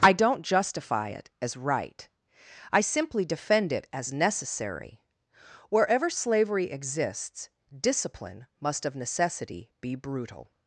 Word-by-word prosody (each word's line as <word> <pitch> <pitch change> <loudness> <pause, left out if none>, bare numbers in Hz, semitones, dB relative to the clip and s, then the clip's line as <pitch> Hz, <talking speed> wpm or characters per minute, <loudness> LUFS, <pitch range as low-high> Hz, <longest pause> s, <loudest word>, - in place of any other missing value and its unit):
I 190 0 +13
don't 225 +7 +4
justify 165 - +1
it 105 - -11
as 125 +1 -3
right, 140 +2 -2 0.6
I 195 - +7
simply 235 - +1
defend 180 +1 +2
it - - -3
as 130 0 -5
necessary. 175 +9 -1 0.7
Wherever 225 +8 +5
slavery 215 - +2
exists, 140 +2 -4 0.3
discipline 130 - -1
must 145 0 -2
of 140 - -2
necessity 125 - -3
be 125 +1 -5
brutal. 130 -3 -9
165 Hz, 120 wpm, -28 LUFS, 130-210 Hz, 0.7 s, I